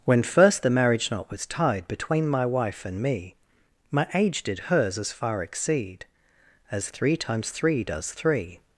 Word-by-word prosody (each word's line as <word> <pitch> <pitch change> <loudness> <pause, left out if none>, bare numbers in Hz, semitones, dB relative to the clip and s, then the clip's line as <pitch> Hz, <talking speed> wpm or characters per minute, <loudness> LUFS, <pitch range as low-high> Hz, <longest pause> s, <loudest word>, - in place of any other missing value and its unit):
"When 125 -2 +5
first 190 - +6
the 130 - +3
Marriage 120 -2 +3
Knot 105 -7 -6
was - - -7
tied 95 -3 -1
Between 160 -1 -1
my 130 -3 +1
Wife 125 -4 -2
and 95 +2 -7
Me 115 -9 -3 0.6
My 145 +2 +1
age 190 -3 +1
did 100 -4 -4
hers 95 - +1
as 105 - -4
far 115 -3 -4
exceed 110 -13 -3 0.7
As 100 -1 -4
three 145 +6 0
times 115 -7 -3
three 155 -7 0
does - - -6
three. 110 - -2
120 Hz, 170 wpm, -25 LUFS, 105-145 Hz, 0.7 s, first